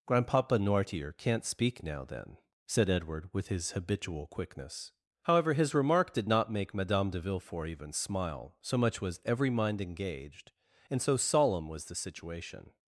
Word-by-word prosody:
"Grandpapa 125 Hz, +1 st, +4 dB
Noirtier 100 Hz, -7 st, 0 dB
can't 115 Hz, -2 st, 0 dB
speak 120 Hz, 0 st, 0 dB
now, 75 Hz, -4 st, -6 dB
then," -, -, -12 dB, 0.3 s
said 110 Hz, -4 st, +3 dB
Edward, 80 Hz, -1 st, -1 dB
with 95 Hz, 0 st, -3 dB
his 90 Hz, -2 st, -2 dB
habitual 95 Hz, -5 st, -4 dB
quickness. -, -, -9 dB, 0.3 s
However, 170 Hz, -2 st, +6 dB
his 150 Hz, -1 st, +2 dB
remark 160 Hz, +5 st, +4 dB
did 115 Hz, -4 st, -1 dB
not 110 Hz, 0 st, +4 dB
make 100 Hz, -3 st, -3 dB
Madame 100 Hz, 0 st, +1 dB
de 90 Hz, -1 st, -5 dB
Villefort 90 Hz, -3 st, -5 dB
even 75 Hz, -2 st, -10 dB
smile, 85 Hz, -8 st, -3 dB
so 130 Hz, -, -1 dB
much 115 Hz, -3 st, +2 dB
was 90 Hz, -2 st, -4 dB
every 125 Hz, +3 st, +2 dB
mind 110 Hz, -3 st, +1 dB
engaged, 85 Hz, -6 st, -8 dB, 0.4 s
and 130 Hz, -2 st, -1 dB
so 140 Hz, -2 st, +4 dB
solemn 110 Hz, -, +4 dB
was 80 Hz, -2 st, -9 dB
the -, -, -11 dB
situation. 85 Hz, 0 st, -8 dB
100 Hz, 165 wpm, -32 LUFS, 85-120 Hz, 0.4 s, However